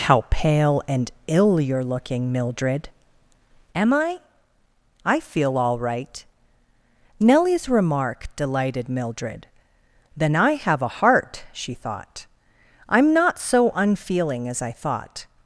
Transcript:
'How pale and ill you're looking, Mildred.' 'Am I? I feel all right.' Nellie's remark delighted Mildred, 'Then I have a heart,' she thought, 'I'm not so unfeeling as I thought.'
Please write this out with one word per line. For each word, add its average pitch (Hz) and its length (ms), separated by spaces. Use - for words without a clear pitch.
'How 127 280
pale 151 580
and 127 240
ill 180 340
you're 131 220
looking, 127 480
Mildred.' 127 580
'Am 226 180
I? 330 260
I 247 140
feel 139 380
all 120 200
right.' 120 480
Nellie's 320 500
remark 151 640
delighted 131 540
Mildred, 120 580
'Then 151 180
I 226 180
have 151 280
a 127 60
heart,' - 560
she - 200
thought, - 520
'I'm 285 240
not 339 260
so 240 360
unfeeling 175 760
as 123 120
I 120 100
thought.' - 560